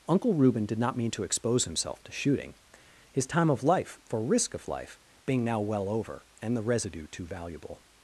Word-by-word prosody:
Uncle 195 Hz, +8 st, +4 dB
Reuben 130 Hz, -, +5 dB
did 110 Hz, +2 st, -4 dB
not 120 Hz, +2 st, 0 dB
mean 115 Hz, -2 st, -1 dB
to -, -, -3 dB
expose 120 Hz, +1 st, +2 dB
himself 80 Hz, -3 st, -3 dB
to -, -, -17 dB
shooting, -, -, 0 dB, 0.6 s
his 135 Hz, -1 st, 0 dB
time 165 Hz, +3 st, +3 dB
of 135 Hz, -2 st, +1 dB
life 175 Hz, +4 st, +2 dB
for 115 Hz, -2 st, -3 dB
risk 235 Hz, -, +3 dB
of -, -, -10 dB
life -, -, -8 dB, 0.3 s
being 130 Hz, -4 st, +1 dB
now 115 Hz, -2 st, 0 dB
well 105 Hz, -2 st, -2 dB
over 110 Hz, -1 st, -4 dB, 0.2 s
and 115 Hz, +3 st, -1 dB
the 115 Hz, -, -2 dB
residue 105 Hz, -9 st, -1 dB
too 90 Hz, +2 st, -10 dB
valuable. 85 Hz, -4 st, -12 dB
115 Hz, 200 wpm, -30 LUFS, 105-135 Hz, 0.6 s, Reuben